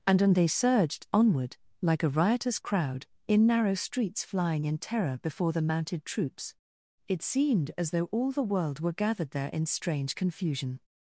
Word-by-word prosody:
And 190 Hz, 0 st, +6 dB
and 200 Hz, -2 st, +6 dB
they 175 Hz, -2 st, +5 dB
surged 210 Hz, -, +2 dB
onward 200 Hz, -, +3 dB, 0.2 s
like 165 Hz, -2 st, +1 dB
a 160 Hz, -, +4 dB
riotous 220 Hz, -, +1 dB
crowd 140 Hz, -9 st, -2 dB, 0.2 s
in 215 Hz, +1 st, +6 dB
narrow 230 Hz, -4 st, +3 dB
streets 205 Hz, +2 st, -2 dB
flying 170 Hz, -6 st, -1 dB
in 150 Hz, +1 st, -1 dB
terror 160 Hz, -, -3 dB
before 165 Hz, +1 st, -1 dB
the 165 Hz, 0 st, -1 dB
mounted 160 Hz, 0 st, -2 dB
troops. 135 Hz, -, -5 dB, 0.5 s
It 185 Hz, -4 st, -2 dB
seemed 250 Hz, -, +1 dB
as 170 Hz, -3 st, -2 dB
though 170 Hz, 0 st, 0 dB
all 240 Hz, +8 st, -1 dB
the 265 Hz, -6 st, -2 dB
world 160 Hz, -7 st, -1 dB
were 170 Hz, +1 st, -1 dB
gathered 195 Hz, -6 st, -2 dB
there 140 Hz, 0 st, -3 dB
in 160 Hz, 0 st, -2 dB
strange 145 Hz, -5 st, -2 dB
confusion. 150 Hz, -8 st, -3 dB
170 Hz, 175 wpm, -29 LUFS, 155-210 Hz, 0.5 s, And